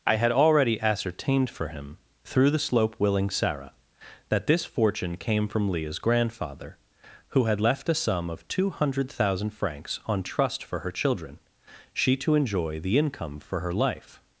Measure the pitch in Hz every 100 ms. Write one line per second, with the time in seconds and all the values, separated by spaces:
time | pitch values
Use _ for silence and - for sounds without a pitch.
0 | - 110 117 120 156 156 127 110 110 104
1 | 92 - - 135 127 - 78 76 71 76
2 | _ _ - 127 139 151 - 120 110 -
3 | 101 98 98 - 101 73 69 _ _ _
4 | - - _ 104 - 175 - - 110 101
5 | 90 87 - 107 104 110 101 87 78 78
6 | 113 120 117 - 73 69 - - _ _
7 | - - _ 135 113 104 110 135 - 156
8 | - 90 85 82 _ - 196 - 147 131
9 | 131 - 104 95 104 - 90 73 - -
10 | - 101 95 - 135 - - 85 90 -
11 | 139 104 73 - _ _ - - - -
12 | - 131 - 151 131 98 80 78 92 123
13 | 151 - 78 73 - 90 87 92 131 76
14 | - - _ _